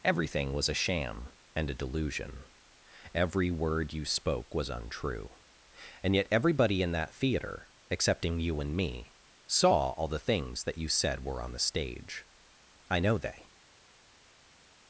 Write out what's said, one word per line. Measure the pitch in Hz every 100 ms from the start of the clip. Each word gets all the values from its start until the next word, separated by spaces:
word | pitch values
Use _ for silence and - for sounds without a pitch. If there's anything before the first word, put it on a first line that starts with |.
Everything | 180 85 78 76 69
was | 71 71
a |
sham | - - 87 64 53 64 - -
and | 80 76
a |
delusion; | 64 67 76 76 - - - - - - - - - -
every | 85 87 95 90
word | 82 80 80 76
you | 78
spoke | 71 - 82 65 -
was | 80 67
untrue. | 60 57 - 69 57 50 - - - - - - -
And | 92
yet | 98 -
everybody | 110 156 147 113 95
in | 87
that | 82 80
theatre, | - 135 104 - - - - -
excepting | 90 - 95 85 85
you | 82 76
and | 71
me, | 82 85 62 57 - - -
saw | - - 180 92 67
all | - 80
the | 78
things | - 104 65 62
that | - -
you | 78
said | - 80 67
were | 65 64
on | 60
the | 60
stage. | - 85 65 60 - - - - - - - - -
I | 87
know | 95 107
they | - - - - - - - - - - - - - - - -